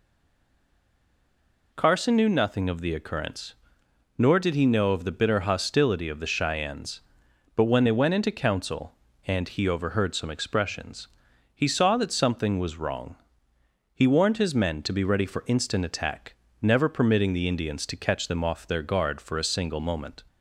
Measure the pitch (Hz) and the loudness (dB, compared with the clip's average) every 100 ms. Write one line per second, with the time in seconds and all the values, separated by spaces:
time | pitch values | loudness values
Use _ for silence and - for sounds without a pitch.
0 | _ _ _ _ _ _ _ _ _ _ | _ _ _ _ _ _ _ _ _ _
1 | _ _ _ _ _ _ _ - 160 180 | _ _ _ _ _ _ _ 0 2 2
2 | - 233 220 165 104 - 92 85 85 78 | 2 2 4 2 0 0 -2 -2 -4 -4
3 | - 80 76 - - - _ _ _ _ | -4 -6 -6 -10 -16 -18 _ _ _ _
4 | _ - 123 180 180 143 131 113 101 95 | _ 2 4 4 2 2 4 4 2 0
5 | 87 85 110 107 90 95 - 143 143 90 | -2 0 2 2 0 -2 0 2 2 0
6 | 82 76 78 - 80 80 73 73 - - | -4 -6 -6 -2 -2 -2 -6 -8 -12 -16
7 | _ _ _ _ _ - 113 123 120 110 | _ _ _ _ _ 0 2 4 4 4
8 | 147 190 208 - 120 95 - 76 71 _ | 2 0 -2 -2 0 0 -4 -10 -10 _
9 | _ _ - 92 87 - 92 85 85 107 | _ _ -4 -4 -2 -2 -2 0 -2 -2
10 | 92 - 82 76 - 107 98 - - - | -2 -4 -8 -10 -4 -2 -2 -6 -14 -16
11 | - _ _ _ _ _ 143 - 180 240 | -20 _ _ _ _ _ -4 2 2 2
12 | 220 - 127 117 107 95 87 80 76 65 | -2 0 0 2 0 0 -2 -4 -6 -6
13 | 60 - _ _ _ _ _ _ _ _ | -10 -18 _ _ _ _ _ _ _ _
14 | 131 143 202 220 202 131 92 78 - 95 | 4 6 4 2 0 2 0 0 -4 0
15 | 95 101 95 - - 123 - 101 87 - | 2 2 0 -4 -2 -2 0 -2 -2 -4
16 | 78 - - _ _ _ 107 120 151 - | -6 -6 -18 _ _ _ 2 4 2 2
17 | 117 107 98 90 87 87 78 71 - - | 2 4 2 2 0 -2 -4 -6 -8 -4
18 | - 95 - 85 82 80 - 85 78 98 | -2 -2 -2 -2 -2 -4 -4 -4 0 0
19 | 76 73 - 80 80 - 85 78 80 82 | 0 -4 -6 -4 -2 -2 -2 -4 -4 -4
20 | 69 - - _ | -6 -14 -20 _